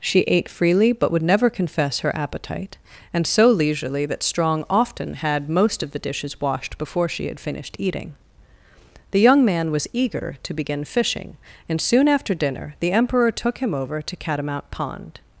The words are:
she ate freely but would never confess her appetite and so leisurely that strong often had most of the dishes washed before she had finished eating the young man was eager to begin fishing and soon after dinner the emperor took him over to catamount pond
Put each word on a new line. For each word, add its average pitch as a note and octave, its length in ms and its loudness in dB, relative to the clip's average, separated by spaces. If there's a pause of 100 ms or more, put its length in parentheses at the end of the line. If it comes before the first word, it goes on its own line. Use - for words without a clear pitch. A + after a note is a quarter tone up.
she - 200 2
ate - 280 0
freely F#3 420 4
but A#3 200 0
would E3 100 2
never G#3 280 4
confess D#3 500 -2
her - 160 -2
appetite D#3+ 600 -6 (380)
and E3+ 140 0
so A3+ 220 6
leisurely D3 580 0
that - 160 -4
strong D#3+ 460 0
often F#3 460 0
had D3 340 -2
most F#3 340 2
of D3 80 -8
the C#3+ 80 -6
dishes - 420 -6
washed C3+ 360 -4
before E3+ 300 -2
she D#3 200 -6
had C#3+ 120 -8
finished C#3 380 -8
eating F#3 380 -6 (960)
the G3 80 2
young B3+ 260 6
man E3+ 240 2
was D3+ 220 -2
eager A#3 520 -4
to - 100 -10
begin D3 320 -4
fishing - 500 -2 (320)
and D#3+ 140 -2
soon C4+ 260 4
after C#4 260 2
dinner D3 460 -2
the F3 140 0
emperor A#3+ 360 4
took A#3+ 280 -4
him A#3 160 -2
over C#3 280 -4
to - 140 -10
catamount C#3+ 560 -4
pond - 500 -8 (180)